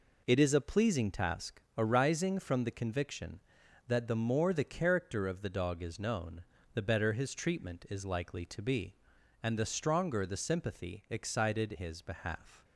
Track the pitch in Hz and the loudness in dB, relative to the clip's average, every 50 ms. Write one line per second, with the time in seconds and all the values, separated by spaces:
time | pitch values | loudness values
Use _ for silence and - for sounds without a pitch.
0 | _ _ _ _ _ - 123 131 147 135 143 143 - - - 202 226 233 180 135 | _ _ _ _ _ 4 6 6 8 6 6 2 2 4 2 4 4 6 4 2
1 | 113 98 - - 98 85 85 95 - - - - _ _ _ - 113 110 120 123 | 0 0 0 0 0 0 0 -2 -6 -14 -16 -18 _ _ _ 0 2 4 4 4
2 | 131 151 165 151 180 190 190 190 - - 139 127 120 113 - - 123 113 107 139 | 4 4 2 2 0 0 -2 -2 -2 0 0 0 0 -2 -2 -2 -4 -2 -2 -2
3 | 143 - - - - 82 82 87 _ _ _ - - - - - _ - 120 120 | -4 -4 -6 -10 -8 -10 -10 -14 _ _ _ -20 -20 -20 -20 -20 _ 0 0 0
4 | 117 113 117 113 113 117 127 147 165 185 190 156 127 - - - 165 175 180 170 | 2 0 0 2 2 4 4 4 4 4 2 2 0 -2 -2 0 2 2 2 2
5 | - - - 107 95 95 92 95 104 98 92 98 90 90 87 85 87 85 82 95 | 0 -2 -2 0 0 0 -2 -2 -6 -4 -2 0 0 0 -2 -4 -6 -8 -6 -4
6 | 98 113 117 92 85 85 85 85 87 _ _ _ _ _ _ 117 98 104 113 107 | -4 -2 -2 -4 -4 -8 -10 -12 -16 _ _ _ _ _ _ -4 0 2 2 4
7 | 107 110 107 113 139 127 - - - 170 175 156 - 90 87 87 - - 104 98 | 4 2 2 0 -4 -4 -6 -4 -2 -2 -2 -2 -4 -8 -10 -10 -8 -8 -8 -6
8 | 98 98 92 87 87 - - 92 87 _ - - 101 123 135 117 90 92 - _ | -2 -2 -2 -2 -2 -4 -8 -8 -8 _ -10 -6 -2 -2 -2 -2 -2 -6 -12 _
9 | _ - _ - _ _ _ _ - 113 113 107 110 - - - - 156 156 170 | _ -20 _ -20 _ _ _ _ -2 -2 0 0 0 -2 -2 -2 0 0 2 2
10 | 190 175 123 104 95 90 98 92 - - 160 175 - 113 - - - 90 92 98 | 0 0 0 -2 -2 -2 -4 -6 -2 -2 -2 0 0 -4 -6 -6 -10 -10 -10 -12
11 | _ _ 117 110 - - - 123 110 110 107 110 110 107 104 82 90 82 80 87 | _ _ -8 -6 -6 -4 0 0 0 2 2 0 -2 -2 -4 -8 -6 -8 -8 -8
12 | - - 95 - - 87 80 - - - - - _ _ _ | -10 -10 -12 -8 -6 -8 -8 -8 -12 -20 -20 -20 _ _ _